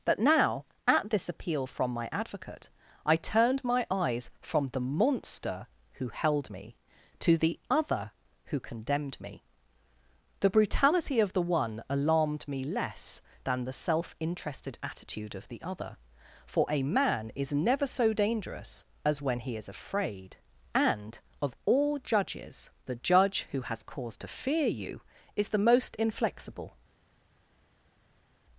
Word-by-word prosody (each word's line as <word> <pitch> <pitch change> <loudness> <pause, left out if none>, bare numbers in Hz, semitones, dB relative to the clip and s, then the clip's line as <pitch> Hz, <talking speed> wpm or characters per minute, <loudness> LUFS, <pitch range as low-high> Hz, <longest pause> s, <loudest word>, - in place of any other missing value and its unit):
But - - +2
now, 300 +8 +4 0.2
at 210 - +5
this 210 -5 +4
appeal 155 -6 -3
from 130 -1 -2
my 120 -1 -4
advocate, - - -7 0.4
I 155 - +6
turned 235 +10 +2
my 245 -1 +1
eyes 125 -11 0
from 150 -4 -1
the 130 0 -4
monster 165 - 0 0.3
who 130 -2 -5
held 145 -1 -1
me 105 +3 -13 0.4
to 165 -1 +6
the 160 +1 +1
other 310 0 0 0.3
who 145 -6 -3
condemned 135 +5 -4
me. - - -12 1.0
The 195 - +4
brutality 275 - +4
of 205 -4 +3
the 180 - +1
one 135 -11 -1
alarmed 150 +1 +1
me 135 -2 -4
less - - +3 0.2
than 125 -1 -1
the 130 - -5
self 165 +4 +1
interested 160 -4 -5
attitude 105 -1 -6
of 95 - -10
the 120 - -11
other, 185 +2 -7 0.5
for - - +2
a 145 -3 +1
man 135 - +1
is 140 +1 -2
never 250 - +2
so 230 -4 +4
dangerous 215 -1 -1 0.2
as 150 -1 +1
when 125 -3 -1
he 120 -2 -5
is 110 - -5
afraid, 100 - -5 0.4
and 105 +3 +1 0.2
of 140 -4 -1
all 290 +2 +3
judges 215 -6 0 0.2
the 125 - -4
judge 185 +10 +4
who 135 -2 -3
has 115 -2 -1
cause 120 -4 -5
to - - -9
fear 300 +3 0
you - - -5 0.3
is 205 0 +1
the 210 - 0
most 240 +4 +4
inflexible. 225 0 -2
155 Hz, 145 wpm, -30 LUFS, 130-215 Hz, 1.0 s, I